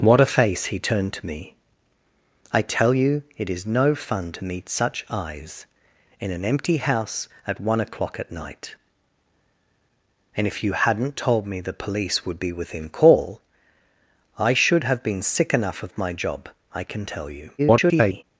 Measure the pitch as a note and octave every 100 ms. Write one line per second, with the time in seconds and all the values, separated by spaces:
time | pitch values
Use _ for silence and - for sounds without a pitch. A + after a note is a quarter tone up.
0 | G#2 B2+ C3+ - A2+ F2+ - F#2+ - G#2+
1 | G2 - F2 D2+ E2+ _ _ _ _ _
2 | _ _ _ _ - A2+ - - A#2 C3
3 | C3+ D3 C#3+ - F#2+ F2+ G2+ A#2 C#3+ D3
4 | - G#2 E2+ - F#2 F2+ - - A#2+ -
5 | - A2 D#2+ D2+ D#2+ - - _ _ _
6 | _ _ G2+ F2 G2 C#3+ - D#3+ D3 A#2+
7 | G#2+ - - - - F#2+ G#2 A2+ G#2 -
8 | F#2 - - E2 D2 - - - _ _
9 | _ _ _ _ _ _ _ _ _ _
10 | _ _ _ - G#2 - G#2 F#2+ A#2 G#2+
11 | C3+ C#3 - A2+ G2+ F#2 F#2 - - G2+
12 | F#2+ - - F2 F#2 F2 E2 D#2+ D#2 -
13 | D#3+ D3+ - G#2+ _ _ _ _ _ _
14 | _ _ _ - G#2+ B2+ - E3+ B2+ B2
15 | A2 G2 - - D#3+ C3 G2+ - - -
16 | F#2 F2 F#2 C#2+ - _ _ E2+ F#2 G#2+
17 | G2 - D2 C#2+ D2 - C#3+ A#2 F3 E3
18 | G#2+ F#2+ _